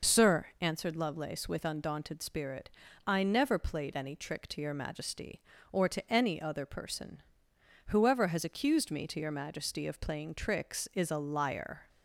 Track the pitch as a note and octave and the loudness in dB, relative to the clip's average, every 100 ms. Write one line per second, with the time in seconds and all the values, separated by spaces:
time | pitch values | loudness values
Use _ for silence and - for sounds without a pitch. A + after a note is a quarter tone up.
0 | - - A3 D#3+ - _ E3+ D#3+ F3 D#3+ | 6 8 8 8 0 _ -2 0 -4 -2
1 | D#3 D#3 D3+ - - E3+ E3 D3+ D#3 D3+ | -2 -2 -6 -6 -4 -2 -2 -2 -2 -4
2 | - D#3 - D#3 C#3 C3 - - - - | -6 -8 -6 -6 -6 -8 -12 -20 -20 -8
3 | - F#3+ G3 A3+ C#4 F#3+ - D#3+ C#3+ D3 | 0 2 4 4 4 2 0 -4 -4 -6
4 | C3+ D3+ - - - - D3 D3 C3 - | -6 -8 -8 -8 -8 -6 -4 -4 -6 -6
5 | - - - - _ - - F#3+ F#3 - | -8 -8 -12 -14 _ -20 -4 2 2 0
6 | - A3+ B3 D#3+ D#3 C#3+ C#3 - - - | 2 2 2 0 -4 -6 -8 -10 -8 -8
7 | - - _ _ _ _ _ - - G#3 | -10 -14 _ _ _ _ _ -18 0 6
8 | A#3 C4 F#3 D#3+ D#3+ - C#4 D#4 - D3 | 6 6 2 2 -2 0 2 4 2 -4
9 | D#3 E3 D#3 D3 D3 D3+ - D#3+ D3+ - | -4 -4 -4 -4 -6 -6 -6 -4 -4 -4
10 | - D3+ D#3 D#3+ - F3+ - - - - | -4 -4 -6 -6 -2 -2 -2 -6 -4 -2
11 | E3+ D3+ D3 D3 C#3+ - - - - _ | 0 0 0 0 0 0 -6 -12 -16 _